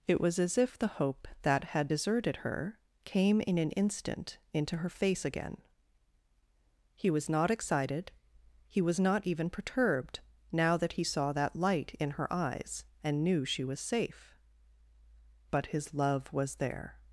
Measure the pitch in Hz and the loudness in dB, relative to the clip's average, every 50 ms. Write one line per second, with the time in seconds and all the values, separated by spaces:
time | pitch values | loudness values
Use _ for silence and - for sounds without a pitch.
0 | _ - 180 - - 175 170 - 180 175 - 247 254 254 - - 226 208 - - | _ 4 2 4 4 2 2 2 0 2 4 2 2 2 0 -4 -4 -4 0 0
1 | 147 139 131 - - - - - - 147 139 139 - - - 160 147 139 156 151 | 0 0 0 -4 -12 -18 -16 -2 2 2 2 2 0 0 0 0 2 2 0 0
2 | - 202 220 240 220 165 135 - - - - - 151 202 - _ _ _ _ _ | 0 0 0 0 0 -2 -4 -2 -4 -4 -4 -4 -4 -6 -8 _ _ _ _ _
3 | _ - - 196 185 202 208 214 - - 180 170 160 156 - 196 196 208 - - | _ -2 2 4 4 6 4 4 2 2 2 2 2 0 0 0 0 0 -2 -4
4 | - - - - - - - - _ _ - 151 151 - 180 160 170 175 - - | -6 -6 -6 -6 -8 -12 -14 -16 _ _ -2 -2 -2 -2 -4 -4 -4 -6 -2 0
5 | 196 196 185 - - 143 - - - - - - _ _ _ _ _ _ _ _ | 0 0 2 0 -4 -6 -6 -6 -8 -8 -10 -12 _ _ _ _ _ _ _ _
6 | _ _ _ _ _ _ _ _ _ _ _ _ _ _ _ _ _ _ _ - | _ _ _ _ _ _ _ _ _ _ _ _ _ _ _ _ _ _ _ 0
7 | - 196 156 151 147 - 156 156 165 175 226 - - - 165 143 135 131 139 160 | 0 2 2 2 0 0 2 2 4 2 2 -2 0 0 0 0 0 0 -4 -6
8 | 185 - - _ _ _ _ - - - _ - - _ - 202 175 170 170 190 | -6 -10 -18 _ _ _ _ -20 -20 -20 _ -20 -20 _ 0 2 2 2 2 4
9 | 185 190 196 214 - 185 170 151 165 175 - - - - - 254 254 214 151 131 | 4 4 2 2 0 -2 -2 0 -2 -4 -4 -6 -10 -4 0 2 2 4 2 0
10 | 131 - - - - - - _ _ - - 165 165 165 170 165 170 165 - - | -2 -6 -14 -16 -18 -20 -20 _ _ -4 0 2 4 4 4 4 2 0 0 -2
11 | 170 - - 156 139 143 143 143 143 - - 160 180 196 196 151 - - - - | -2 0 0 0 0 0 2 0 0 0 0 0 0 2 2 0 -2 -6 -4 -4
12 | 156 143 143 - 147 - - 185 170 131 - - - - - - - - _ - | -4 -2 -2 -4 -4 -2 0 0 0 -2 -2 -4 -8 -8 -10 -12 -12 -16 _ -6
13 | - 151 147 147 156 180 190 156 131 - - - 131 131 135 - - - 233 233 | -2 0 0 2 2 4 2 2 0 -2 -4 -4 -4 -4 -6 -6 -4 -2 0 0
14 | 190 - - - - - - - _ - _ _ - - - _ - _ _ - | 0 -2 -6 -14 -20 -20 -20 -20 _ -20 _ _ -20 -20 -20 _ -20 _ _ -20
15 | - - - - - - - - _ - - 143 139 - - 151 143 - - 143 | -20 -20 -20 -20 -20 -20 -20 -20 _ -2 -2 -2 -2 -2 -4 -4 -4 -4 -2 0
16 | 143 139 139 135 135 - - 139 139 139 - - 143 123 - - - - - - | 2 2 2 0 -4 -4 -4 -4 -4 -4 -4 -4 -4 -4 -4 -6 -12 -14 -16 -20
17 | - - | -20 -20